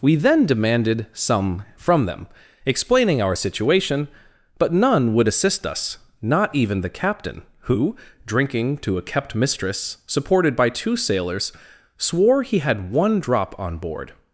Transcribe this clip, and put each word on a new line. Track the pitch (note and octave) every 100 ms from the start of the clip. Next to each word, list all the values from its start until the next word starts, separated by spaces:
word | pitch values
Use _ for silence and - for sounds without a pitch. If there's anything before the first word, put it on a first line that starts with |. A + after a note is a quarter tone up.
We | C3+
then | D#3 A3+ D#4+
demanded | G3+ A2+ A2 A#2 A2 A2+ G#2+
some | - - A2 G2 F2+ -
from | - - E3+
them, | G2 - - - - _
explaining | - B2+ - B3+ A3+ C#3
our | G2
situation, | F2+ G2 - A2+ F#3+ - C#3+ D3 - - _ _ _
but | -
none | E3+ C4 G3 A#2+
would | A2 A2
assist | - G3 - E2
us, | D2 - - _ _
not | G#2+ D#3+ G#3 C#3+
even | G#2+ G2
the | F2+
captain, | - F#3+ G#3 E2+ A1+ - _
who, | - G#2+ D3+ - - _ -
drinking | A2 C3+ A#2 B2 C#3+
to | - F#2
a |
kept | - C#3+ - A2
mistress, | C3+ - F#2+ G2 - - -
supported | C#3+ - F#3 E3 A#2+
by | B2
two | - A3 A#3+
sailors, | - F#2+ F2+ F#2 - - - - _ _
swore | - E3 G#3 C#4
he | B3 G3
had | C#3 G#2 F#2
one | B2 G3+ G#3+
drop | C3+ A#2+ F#2+ -
on | F#2 E2
board. | E2+ D2 C#2 - _